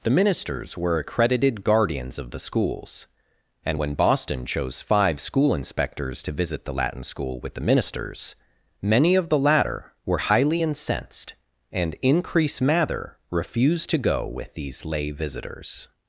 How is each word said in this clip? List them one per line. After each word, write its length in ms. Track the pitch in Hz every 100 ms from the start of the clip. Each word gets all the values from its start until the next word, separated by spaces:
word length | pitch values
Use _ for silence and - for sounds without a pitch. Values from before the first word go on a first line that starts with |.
The 60 | 113
ministers 680 | 143 202 175 - 65 55 -
were 200 | 87 82
accredited 640 | - - 117 123 135 107
guardians 540 | 107 110 98 71 64 -
of 140 | -
the 80 | -
schools; 640 | - 113 92 - - - - _ _ _ _ _
and 160 | - 78
when 180 | 73 71
Boston 500 | 90 139 - 65 62
chose 360 | - 65 -
five 380 | - 104 98 73
school 340 | - 135 143
inspectors 680 | 82 67 - 69 - 67 64
to 80 | -
visit 320 | 73 82 78
the 80 | -
Latin 320 | 67 62 65
School 380 | 64 - 67 64
with 120 | -
the 80 | -
ministers, 760 | 92 135 - - 53 50 - - _ _ _ _
many 340 | 101 110 165 185
of 120 | 165
the 120 | 151
latter 520 | 143 151 - 57 - _ -
were 240 | 87 -
highly 360 | 107 147 165
incensed, 760 | 165 147 - 104 - - - - _ _ _
and 240 | 98 85 -
Increase 600 | 131 165 - 170 156 -
Mather 580 | 131 165 156 60 - _ _
refused 580 | 85 82 117 135 170 -
to 60 | 151
go 300 | 107 67 53
with 280 | 62 57
these 300 | - 69 65
lay 260 | 78 78 73
visitors. 760 | 73 76 64 - - - - - _